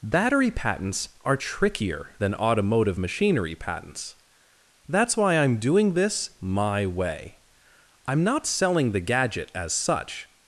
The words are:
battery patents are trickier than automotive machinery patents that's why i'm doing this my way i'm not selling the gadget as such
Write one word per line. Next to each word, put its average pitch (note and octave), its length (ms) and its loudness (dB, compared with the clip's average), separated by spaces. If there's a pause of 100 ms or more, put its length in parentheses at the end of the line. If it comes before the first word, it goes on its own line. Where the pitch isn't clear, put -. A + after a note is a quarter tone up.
battery A#3 460 2
patents F#2+ 600 -4 (120)
are C3+ 160 0
trickier - 840 -2
than G2+ 160 0
automotive G#2+ 680 2
machinery F#2+ 560 0
patents - 600 -10 (720)
that's G3+ 280 0
why F#3+ 220 4
i'm C3 220 4
doing F3+ 340 4
this F#3+ 460 -2
my G2+ 480 0
way F2 540 -4 (680)
i'm D3 160 2
not C4+ 240 0
selling E3+ 440 2
the G2+ 80 0
gadget A#2 540 -2
as E2+ 180 -6
such - 560 -4 (200)